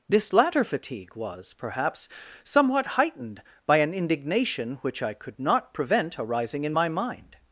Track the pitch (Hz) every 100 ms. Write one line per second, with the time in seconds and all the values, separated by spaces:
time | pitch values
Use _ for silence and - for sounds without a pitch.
0 | - 208 - 190 311 320 226 143 - 120
1 | 92 110 107 90 95 - 117 113 147 -
2 | - - - - - 285 269 269 262 -
3 | 320 175 117 101 - _ - 151 151 190
4 | 170 156 139 208 254 - 117 135 135 -
5 | 117 107 - 107 135 233 - - 131 220
6 | 165 - 113 120 117 143 147 156 170 160
7 | 240 90 - - _